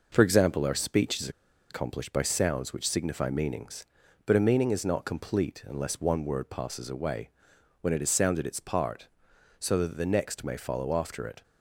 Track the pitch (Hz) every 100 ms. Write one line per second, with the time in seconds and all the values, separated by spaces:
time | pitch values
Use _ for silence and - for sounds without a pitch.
0 | _ - 101 101 92 78 71 69 - 104
1 | - - 67 - _ _ _ - 64 -
2 | - 69 69 - 90 65 65 - - 87
3 | 80 71 65 69 76 57 - - - _
4 | _ _ - 104 107 127 127 101 95 85
5 | - 80 - 104 82 - 50 69 69 -
6 | 82 82 73 67 65 - 62 - 62 65
7 | 78 58 57 _ _ _ _ _ 90 80
8 | 73 - 95 85 67 - - 92 64 -
9 | - _ _ _ _ _ - 95 85 76
10 | 85 101 - - - 62 - 64 65 82
11 | 80 - 57 - _ _